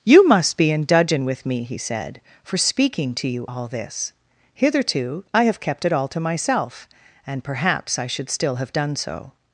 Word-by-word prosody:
"You 350 - +10
must 190 - +5
be 160 -2 +4
in 155 0 -1
dudgeon 165 -3 +4
with 130 0 -5
me," 125 -2 -3
he 120 -1 -9
said, - - -6 0.2
"for 190 - -5
speaking 175 - +2
to 135 +3 -3
you 125 -1 -5
all 125 -1 -8
this. 115 -3 -6 0.4
Hitherto 200 - 0
I 225 +2 +5
have 220 -4 +1
kept 145 +1 -5
it 175 - +2
all 135 -4 0
to 165 - -7
myself, 165 -1 -2 0.4
and 135 -2 -7
perhaps 140 +4 -1
I 125 - -4
should 130 +2 -5
still 145 -6 -1
have 130 -2 -6
done 145 -2 -2
so." - - -7
145 Hz, 195 wpm, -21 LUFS, 130-175 Hz, 0.4 s, You